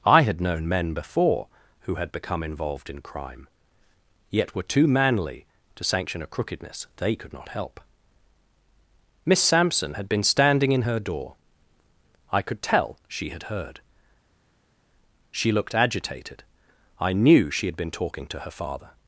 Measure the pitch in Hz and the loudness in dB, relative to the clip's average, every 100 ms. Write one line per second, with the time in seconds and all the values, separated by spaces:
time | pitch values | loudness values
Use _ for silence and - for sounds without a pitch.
0 | - 151 120 82 87 82 82 90 85 78 | 8 6 6 0 -2 -2 0 0 0 -4
1 | - - 175 57 - _ _ _ - 82 | -4 0 2 0 -4 _ _ _ -8 -6
2 | 85 80 - 85 80 76 78 69 - 71 | -4 -8 -6 -6 -6 -6 -6 -6 -10 -14
3 | - 73 67 64 65 _ _ _ _ _ | -12 -12 -12 -14 -20 _ _ _ _ _
4 | _ _ _ 104 98 95 - 139 147 131 | _ _ _ -2 -2 -6 -2 2 4 4
5 | 135 110 78 64 _ _ _ - - 95 | 2 2 -2 -8 _ _ _ -8 -2 -2
6 | 87 87 78 - 123 - - - - - | -4 -8 -8 -8 -8 -8 -12 -14 -16 -4
7 | 101 113 - 65 - 110 85 - _ _ | -4 -4 -8 -16 -12 -10 -10 -12 _ _
8 | _ _ _ _ _ _ _ _ _ _ | _ _ _ _ _ _ _ _ _ _
9 | _ _ - 170 - 165 175 - 73 80 | _ _ 2 4 6 4 2 0 -6 -8
10 | 101 107 101 - 143 143 135 131 117 113 | -2 0 2 4 4 4 4 2 2 -2
11 | 98 78 64 - _ _ _ _ _ _ | -2 -6 -8 -14 _ _ _ _ _ _
12 | _ _ _ 196 - 107 - 185 - - | _ _ _ -2 -2 -8 2 2 0 -8
13 | _ - 82 80 - 104 73 - _ _ | _ -8 -8 -8 -8 -8 -8 -14 _ _
14 | _ _ _ _ _ _ _ _ _ _ | _ _ _ _ _ _ _ _ _ _
15 | _ _ _ - 113 104 - 113 120 104 | _ _ _ -2 0 0 0 2 2 2
16 | - 65 - - - _ _ _ _ _ | -6 -12 -14 -18 -20 _ _ _ _ _
17 | 90 95 123 160 76 - 95 82 82 - | 0 4 8 8 6 -2 -6 -4 -8 -4
18 | 85 - 67 71 - - 71 71 - _ | -6 -6 -10 -10 -12 -8 -8 -8 -12 _